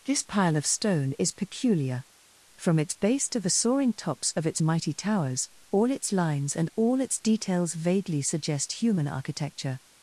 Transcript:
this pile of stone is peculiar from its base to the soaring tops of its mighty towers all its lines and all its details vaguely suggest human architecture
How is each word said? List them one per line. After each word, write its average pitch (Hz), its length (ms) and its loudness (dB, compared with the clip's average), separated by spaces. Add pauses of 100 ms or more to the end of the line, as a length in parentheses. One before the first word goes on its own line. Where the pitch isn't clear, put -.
this 277 200 0
pile 180 320 2
of 151 100 0
stone 147 540 2
is 185 120 2
peculiar 143 720 -2 (520)
from 160 220 4
its - 180 -2
base 247 320 2
to 247 100 -2
the 185 120 -2
soaring 254 420 2
tops - 420 -4
of 165 120 0
its - 160 0
mighty 160 320 2
towers 160 580 -2 (220)
all 220 180 4
its - 220 -4
lines 151 420 0
and 165 220 -2
all 247 240 2
its - 180 -2
details 180 540 0
vaguely 170 480 0
suggest - 600 -4
human 185 280 2
architecture - 720 -6 (220)